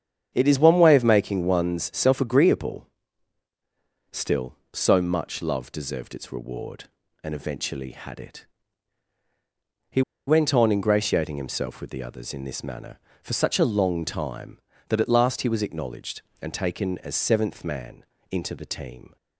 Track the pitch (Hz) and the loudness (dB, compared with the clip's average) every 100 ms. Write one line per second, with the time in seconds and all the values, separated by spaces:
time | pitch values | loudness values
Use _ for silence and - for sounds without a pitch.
0 | _ _ _ - 135 135 160 175 165 143 | _ _ _ 2 4 6 6 8 8 8
1 | 120 107 - 98 87 90 87 87 - - | 6 4 4 -2 2 2 2 -2 -6 0
2 | 127 135 120 123 175 120 65 50 - _ | 2 2 2 4 4 2 -4 -8 -16 _
3 | _ _ _ _ _ _ _ _ _ _ | _ _ _ _ _ _ _ _ _ _
4 | _ - - 69 64 _ _ - - 92 | _ -10 -2 -2 -2 _ _ -4 4 4
5 | 90 90 - - 80 67 64 - 69 67 | 4 -2 -4 -6 -4 -4 -6 -10 -8 -8
6 | 58 57 - 60 58 60 55 50 - _ | -10 -14 -10 -10 -8 -8 -10 -12 -20 _
7 | _ _ 78 73 82 71 - 69 65 - | _ _ -8 -6 -6 -6 -6 -6 -8 -10
8 | - 58 58 - _ _ _ _ _ _ | -12 -12 -14 -16 _ _ _ _ _ _
9 | _ _ _ _ _ _ _ _ _ - | _ _ _ _ _ _ _ _ _ -2
10 | 101 _ - 156 151 135 113 101 104 104 | -2 _ 2 2 4 4 4 4 2 2
11 | - 90 80 71 65 - 64 - - 65 | 2 0 0 -6 -6 -6 -6 -6 -10 -8
12 | 62 60 58 69 67 - 71 58 55 53 | -10 -10 -10 -8 -8 -8 -10 -10 -12 -18
13 | _ _ - - - - 139 104 92 85 | _ _ -8 -2 0 2 2 2 2 0
14 | 80 98 71 58 52 - _ _ _ 107 | -2 -4 -6 -8 -14 -18 _ _ _ 0
15 | 110 120 123 - 123 110 107 80 65 57 | 4 4 2 0 -2 -2 -2 -4 -8 -8
16 | - - _ _ 80 - 90 - 95 92 | -12 -14 _ _ -10 -4 -4 -2 -4 -4
17 | 71 - - 110 107 - 87 71 58 53 | -6 -6 0 2 0 -4 -8 -6 -10 -18
18 | _ _ _ 92 82 73 78 - 65 62 | _ _ _ -6 -6 -10 -10 -10 -10 -12
19 | 50 _ _ | -20 _ _